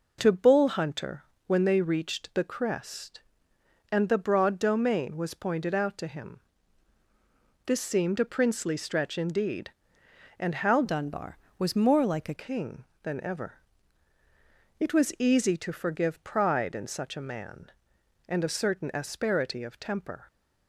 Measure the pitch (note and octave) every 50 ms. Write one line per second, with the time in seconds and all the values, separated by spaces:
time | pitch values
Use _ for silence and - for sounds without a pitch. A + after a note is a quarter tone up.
0 | _ _ _ - - A3 F#3+ F#3 - B3 C4+ D4 C#4+ B3+ - - D#3+ D3+ C#3+ -
1 | - - - C#3+ _ _ _ _ _ - F#3 F#3 F#3 F#3+ F#3+ F#3+ F3+ D#3+ E3 D#3+
2 | E3 - - - - - _ F#3+ F3 - - - B3 A3+ D#3 - - - - -
3 | - - _ - _ _ _ _ _ _ _ _ _ _ _ _ _ _ G#3+ G#3
4 | G#3 F#3+ A3+ G#3 F3+ G#3 G3+ G3 F#3+ G3 G3 F3+ G#3+ G#3+ G#3+ A3 A#3 B3 A#3 F3
5 | C3+ - D3+ D#3+ E3+ D#3+ - _ - F#3+ E3+ D#3+ D#3+ E3+ F#3 G3 G3+ G3+ G3+ -
6 | E3+ D3 B2+ D#3+ - - - - _ _ _ _ _ _ _ _ _ _ _ _
7 | _ _ _ _ _ _ _ _ _ _ _ _ _ - B3+ B3 - - - F#3+
8 | F3 F3 G3 A3 A#3 - - - B3 A#3+ A3 - - E3+ D#3 D3 - - - D#3+
9 | D3 - - F3+ E3 E3+ D#3+ G3 G#3+ F#3 A#2 F2+ - - _ _ _ _ _ _
10 | _ _ _ _ - - - _ - E3+ D#3 C#3 - G3 A3+ C#4+ C#4 E3+ D#3+ D3+
11 | D3 D3 - - - - - _ _ _ _ _ F#3 F3 - G#3 G#3+ B3 C#4+ D4+
12 | C#4 G#3 D#3+ D#3 - - D3+ - - - C4+ A#3+ D#3 A2+ - C3 B2+ _ _ _
13 | - D#3+ D3 C3+ - F3+ F#3 D3+ A#2 F#2 - _ _ _ _ _ _ _ _ _
14 | _ _ _ _ _ _ _ _ _ _ _ _ _ _ _ _ D#4 D4+ - D#4+
15 | C#4+ - - _ B3 B3 B3+ C4 - G#3 F3 E3 - F#3 E3 - - F3 D#3+ -
16 | E3+ E3 D#3 _ _ - - A3 G3+ F#3 D3+ B2+ A#2 F2+ - A2 G#2 - - -
17 | C3+ - - D#3 C#3 C3+ B2 A2+ G2 - - - - - _ _ _ _ _ _
18 | _ _ _ _ _ - F3+ F3+ E3 D#3 - - - G#3 F#3+ - D#3+ D3 - C#3+
19 | C#3+ - - _ A#3+ A3 G3+ E3 C3 - - A#2+ A#2+ A#2+ - _ - - G3+ G3+
20 | - - F2+ - - _ _ _ _ _ _ _ _